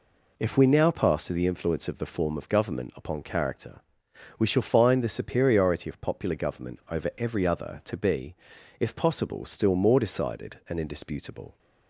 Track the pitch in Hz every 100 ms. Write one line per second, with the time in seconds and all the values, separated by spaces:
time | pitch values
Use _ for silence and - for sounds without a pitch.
0 | _ _ _ _ 113 - 131 147 165 -
1 | 101 76 - 87 90 87 87 78 - -
2 | 80 - 78 76 - 104 110 67 62 -
3 | - 78 - 87 71 - - - _ _
4 | _ - - - 110 131 - 117 120 131
5 | 117 - 110 120 135 107 92 85 80 -
6 | - - 95 78 76 - 62 60 - 82
7 | 82 - 117 113 87 85 - 90 - 92
8 | 101 71 67 - - - - _ 113 -
9 | 175 - - - - - 101 90 101 131
10 | 104 - 67 57 55 - - 85 76 -
11 | - 73 - - 50 _ _ _